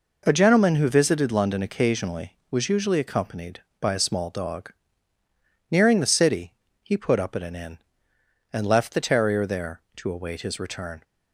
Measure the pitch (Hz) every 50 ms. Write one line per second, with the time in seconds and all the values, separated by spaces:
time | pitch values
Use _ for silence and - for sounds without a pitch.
0 | _ _ _ _ _ - 151 156 190 220 240 233 202 180 160 147 151 131 120 143
1 | 143 - 170 151 143 120 113 104 101 101 98 98 98 - - - 127 117 113 110
2 | - 90 85 82 82 - _ _ _ _ - 123 120 - 202 202 202 208 185 156
3 | 131 - - 107 95 - - 90 85 87 87 - _ _ _ _ - 107 98 95
4 | - - - 90 87 85 - 101 92 82 85 90 - - _ _ _ _ _ _
5 | _ _ _ _ _ _ _ _ _ _ _ _ _ _ 160 175 208 233 233 202
6 | 135 - - - 170 156 117 85 87 87 _ _ _ _ _ _ _ _ 104 98
7 | - - 127 98 92 92 - 98 90 85 87 87 85 82 82 - _ _ _ _
8 | _ _ _ _ _ _ _ _ _ _ - 110 104 101 107 117 - - - 170
9 | - - 143 120 110 107 104 104 101 95 101 92 85 82 82 - _ _ _ -
10 | - 98 87 87 90 85 85 85 - 101 - - 92 90 - - 92 85 82 78
11 | _ _ _ _ _ _